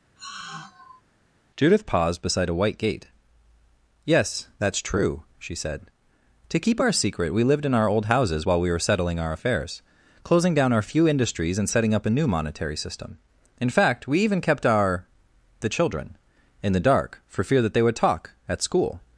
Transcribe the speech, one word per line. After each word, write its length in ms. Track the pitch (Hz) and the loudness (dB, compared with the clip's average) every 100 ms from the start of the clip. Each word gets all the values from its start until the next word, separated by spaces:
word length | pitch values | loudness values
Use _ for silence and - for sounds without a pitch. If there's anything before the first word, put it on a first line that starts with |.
| _ _ - - 196 165 - - - - _ _ _ _ _ | _ _ -18 -16 -14 -16 -16 -20 -20 -20 _ _ _ _ _
Judith 300 | - 147 208 | 0 4 4
paused 360 | - 90 82 90 | 2 0 2 0
beside 260 | 92 98 87 | -4 -2 -2
a 60 | |
white 240 | 85 104 - | 0 -2 0
gate. 280 | 110 - - _ _ _ _ _ _ _ _ _ | -4 -4 -12 _ _ _ _ _ _ _ _ _
"Yes, 420 | - 156 104 - - _ | 0 2 2 -6 -14 _
that's 220 | 101 - | -2 -2
true," 440 | - - 80 71 - _ | -4 0 0 -2 -14 _
she 160 | - | -12
said. 380 | 85 76 73 - _ _ _ _ _ _ | -8 -8 -8 -12 _ _ _ _ _ _
"To 100 | 165 | -2
keep 200 | 226 226 | 0 2
our 120 | 262 | 0
secret, 420 | 175 104 - 82 | 0 -2 -2 -2
we 100 | 98 | 2
lived 220 | 120 147 | 2 2
in 100 | 147 | 2
our 120 | 120 107 | 2 2
old 180 | 107 | 2
houses 420 | 104 123 113 78 | 2 2 2 0
while 160 | 82 87 | 2 2
we 100 | 90 | 2
were 80 | 85 | 0
settling 400 | - 101 87 85 | 0 0 0 -2
our 140 | 80 | -4
affairs, 480 | 80 123 101 67 - _ _ _ _ | -4 -2 -2 -4 -14 _ _ _ _
closing 320 | - 170 180 | 2 2 4
down 160 | 151 127 | 2 2
our 120 | 117 | 2
few 240 | - 151 165 | 0 2 2
industries 520 | 143 117 - 82 95 | 2 0 0 -2 0
and 100 | 98 | 0
setting 240 | 120 110 | 0 2
up 120 | 107 | 0
a 60 | 107 | 0
new 180 | 123 156 | 0 2
monetary 500 | 85 76 - 80 78 | 0 -2 -6 -6 -6
system. 400 | - - - - _ _ _ _ | -10 -12 -16 -18 _ _ _ _
In 120 | 123 | 0
fact, 360 | 196 185 120 - | 2 2 0 -2
we 120 | 156 | 0
even 200 | 214 190 | 2 0
kept 240 | - 143 | 0 0
our... 420 | 127 107 98 90 - _ _ _ _ _ | 2 2 2 0 -6 _ _ _ _ _
the 80 | 110 | -4
children 480 | - 170 78 - - _ _ _ _ | -2 -2 -2 -10 -18 _ _ _ _
in 120 | 104 | 0
the 60 | 92 | 2
dark 420 | 92 120 64 - _ | 4 2 0 -12 _
for 160 | - | -6
fear 180 | 98 135 | 0 2
that 120 | 110 | 2
they 100 | 117 | 2
would 120 | 117 | 2
talk 360 | 113 185 85 - _ - | 2 0 0 -8 _ -8
at 140 | 90 | -6
school. 400 | - 180 - 90 _ | -2 -2 -2 -6 _